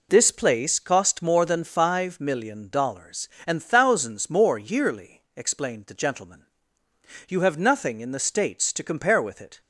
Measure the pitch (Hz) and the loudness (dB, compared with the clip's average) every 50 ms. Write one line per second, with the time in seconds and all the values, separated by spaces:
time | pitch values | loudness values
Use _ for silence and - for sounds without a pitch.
0 | _ _ - 220 233 - - - 240 175 127 113 131 160 - - _ - 180 185 | _ _ 6 6 6 6 0 2 2 2 2 2 0 -2 -2 -4 _ 2 2 4
1 | 196 - - - 175 165 170 170 175 165 175 170 160 - - 175 165 170 180 185 | 4 2 -2 -2 0 2 2 2 2 2 0 -4 -4 -4 0 0 2 2 2 -2
2 | 185 180 175 _ 143 143 135 123 110 107 104 107 104 95 - 139 139 127 104 90 | -4 -6 -8 _ -4 -4 -4 -4 -6 -10 -12 -12 -14 -4 -2 -2 -2 -2 -4 -10
3 | 82 82 - - - - - - - - 170 156 - - 233 240 262 262 240 196 | -18 -14 -12 -12 -12 -12 -14 -12 -4 -4 -4 -4 -2 4 4 6 6 6 2 0
4 | 135 117 107 104 - - 151 185 226 190 127 107 101 113 196 269 285 175 120 101 | 0 -6 -6 -10 -8 -2 2 2 4 4 2 -2 -4 -4 -4 -2 -2 -2 -4 -6
5 | 87 - _ _ _ _ _ - 123 - - - 143 127 117 107 98 - - - | -14 -20 _ _ _ _ _ -8 -6 -6 -4 -4 -6 -8 -8 -12 -16 -18 -8 -4
6 | 151 143 127 - 110 87 87 73 _ _ _ _ _ _ _ _ _ _ _ _ | -4 -4 -4 -6 -14 -18 -20 -20 _ _ _ _ _ _ _ _ _ _ _ _
7 | _ _ - - - _ 185 185 180 190 151 151 185 233 277 254 - 139 117 110 | _ _ -20 -20 -12 _ -2 2 2 2 0 2 2 2 2 2 -2 -6 -6 -6
8 | 117 127 131 135 - - _ 214 196 123 90 - - - - - 151 - 165 151 | -8 -8 -6 -4 -4 -2 _ 0 -2 -2 -2 -2 -4 -2 -2 -6 -6 -6 -6 -2
9 | - 180 226 190 117 101 92 - 104 - - - _ | 2 2 2 2 2 -4 -8 -12 -20 -20 -20 -20 _